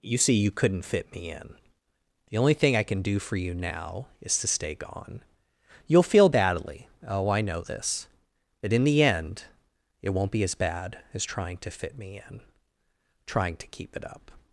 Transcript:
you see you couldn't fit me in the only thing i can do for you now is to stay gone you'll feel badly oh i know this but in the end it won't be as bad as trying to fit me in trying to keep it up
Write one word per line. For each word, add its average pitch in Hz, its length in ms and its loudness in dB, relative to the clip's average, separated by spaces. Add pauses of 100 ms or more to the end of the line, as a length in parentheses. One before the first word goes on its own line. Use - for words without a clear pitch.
you 113 160 -2
see - 160 4
you 104 180 4
couldn't 95 320 0
fit - 300 -6
me 85 180 -12
in - 240 -16 (720)
the 107 80 -4
only 135 160 4
thing 139 220 4
i 107 80 2
can 98 180 -2
do 101 180 0
for - 160 -6
you 90 180 -4
now 87 540 -8 (140)
is - 180 -4
to - 80 -4
stay - 280 -4
gone - 460 -14 (680)
you'll 175 160 8
feel 202 260 8
badly 92 640 2 (180)
oh 98 220 0
i 104 120 2
know 85 200 -2
this - 480 -8 (520)
but 104 120 -2
in 120 120 4
the 147 180 4
end 87 420 0 (580)
it 98 80 -2
won't 98 200 0
be 107 120 0
as 95 120 -2
bad 87 440 -6 (140)
as 98 120 -6
trying 90 340 -6
to 92 120 -10
fit - 280 -12
me 101 300 -14
in 107 120 -16 (840)
trying 90 300 -2
to - 100 -16
keep - 300 -14
it - 80 -10
up - 260 -18 (220)